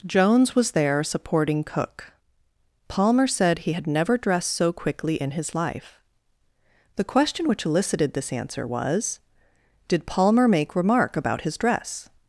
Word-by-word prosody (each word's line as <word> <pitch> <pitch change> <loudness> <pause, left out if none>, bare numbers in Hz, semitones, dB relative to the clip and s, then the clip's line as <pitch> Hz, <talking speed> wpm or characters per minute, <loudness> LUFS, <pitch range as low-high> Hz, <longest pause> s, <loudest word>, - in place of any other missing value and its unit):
Jones 215 +9 +4
was 245 -1 +3
there 145 -2 +1
supporting 155 -1 -1
Cook. 145 - -7 0.7
Palmer 235 +7 +3
said 180 -11 +2
he 165 - -3
had 175 +2 -6
never 160 +10 +1
dressed 180 -6 0
so 170 -1 +1
quickly 160 -1 -4
in 140 -2 -4
his 155 +1 -6
life. 170 0 -6 1.0
The - - -1
question 300 +4 +1
which 235 -7 -1
elicited 165 -2 0
this 140 -2 -5
answer 125 -1 -6
was, 130 - -3 0.7
"Did 175 -5 -1
Palmer 220 +6 +4
make 155 -8 +1
remark 220 +7 +2
about 155 - -3
his 160 -1 -4
dress?" 235 +1 -2
170 Hz, 145 wpm, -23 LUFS, 155-225 Hz, 1.0 s, Jones